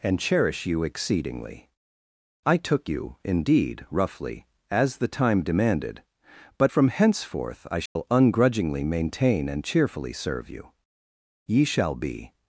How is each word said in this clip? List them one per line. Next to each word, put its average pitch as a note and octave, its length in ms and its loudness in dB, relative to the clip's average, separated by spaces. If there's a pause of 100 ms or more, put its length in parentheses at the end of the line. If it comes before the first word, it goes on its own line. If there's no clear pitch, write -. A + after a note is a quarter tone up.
and F#2+ 160 0
cherish B2+ 460 0
you E2 180 0
exceedingly. C2 840 -6 (760)
I E3+ 120 4
took - 320 -2
you, B1 380 -6
indeed, E2+ 680 2
roughly, D2 560 -4 (240)
as B2+ 280 0
the A#2+ 100 -2
time A2 340 2
demanded; E2 640 0 (520)
but C3+ 160 4
from C3+ 200 4
henceforth D#2+ 840 0
I F2 80 -2
shall - 320 -8
ungrudgingly A2 720 4
maintain E2 680 0
and C#2+ 140 -4
cheerfully F#2 480 -2
serve B1 380 -6
you. - 220 -16 (760)
Ye A#2+ 160 4
shall F2 320 0
be B1 380 -8 (160)